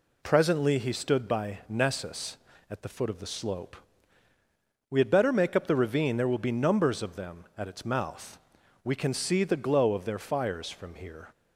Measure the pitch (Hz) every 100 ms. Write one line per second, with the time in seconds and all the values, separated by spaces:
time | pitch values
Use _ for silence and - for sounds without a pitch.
0 | _ _ - 151 160 160 143 135 123 113
1 | - 135 107 113 104 101 - 110 135 -
2 | 80 - - - _ - _ 104 110 -
3 | 120 90 104 - 110 92 90 - _ _
4 | _ _ _ _ _ _ _ _ _ 135
5 | 120 185 254 240 175 180 - 143 120 139
6 | 147 117 127 123 117 117 147 208 156 107
7 | 104 87 90 85 87 - 95 - 117 127
8 | 87 - - - _ _ _ _ 120 135
9 | 147 127 - 185 190 160 123 143 117 101
10 | 95 104 - 143 120 85 82 - 90 80
11 | 90 80 82 _ _